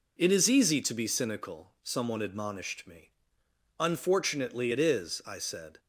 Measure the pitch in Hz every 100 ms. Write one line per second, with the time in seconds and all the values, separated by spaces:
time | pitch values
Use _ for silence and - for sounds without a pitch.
0 | _ - 175 196 202 269 196 147 - 117
1 | 113 - 117 104 - 80 82 _ - 135
2 | 120 113 101 101 104 98 87 - - 82
3 | - _ _ _ _ _ _ - 165 165
4 | 180 190 - 147 127 120 120 120 160 117
5 | 85 - - 95 - 92 80 -